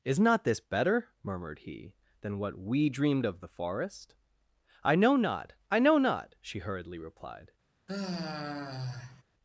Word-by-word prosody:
"Is 135 - +1
not 230 +1 +5
this - - +2
better," 225 +6 +1
murmured 90 -6 -8
he, - - -15 0.3
"than 100 -1 -6
what 100 -2 -5
we 130 +11 +1
dreamed 140 0 +1
of 95 -6 -2
the 90 - -15
forest?" 85 +1 -7 0.7
"I 140 +3 +5
know 235 +9 +7
not! 225 -7 0 0.2
I 205 - +5
know 300 +6 +8
not!" 255 -4 +1
she 105 - -9
hurriedly 90 -4 -8
replied. 80 0 -15
130 Hz, 140 wpm, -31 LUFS, -, 0.7 s, know